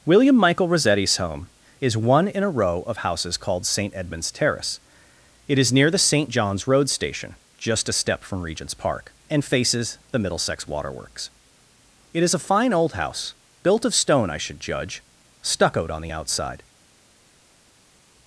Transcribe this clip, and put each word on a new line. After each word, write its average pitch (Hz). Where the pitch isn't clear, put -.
William 247
Michael 180
Rossetti's 107
home 82
is 117
one 131
in 196
a 202
row 92
of 113
houses 87
called 92
Saint 101
Edmund's 85
Terrace. -
It 139
is 127
near 139
the 185
Saint 151
John's 104
Road 135
Station, -
just -
a -
step -
from 92
Regent's 78
Park, -
and 147
faces 120
the 127
Middlesex 85
Waterworks. 69
It 165
is 175
a 165
fine 214
old 165
house, 76
built 214
of 208
stone 127
I 76
should 78
judge, 76
stuccoed -
on 80
the 82
outside. 78